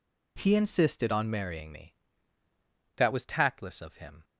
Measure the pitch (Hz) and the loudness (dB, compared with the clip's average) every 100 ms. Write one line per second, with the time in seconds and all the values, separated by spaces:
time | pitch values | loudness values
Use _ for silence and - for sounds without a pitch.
0 | _ _ _ - 196 208 208 - 156 - | _ _ _ -2 2 4 4 4 2 2
1 | 113 107 110 107 95 80 78 78 82 _ | 0 0 0 -2 -4 -8 -10 -16 -18 _
2 | _ _ _ _ _ _ _ _ _ - | _ _ _ _ _ _ _ _ _ 0
3 | 120 123 - - 139 - 95 - 80 - | 2 2 -4 0 0 0 -8 -8 -10 -16
4 | 78 76 _ | -18 -18 _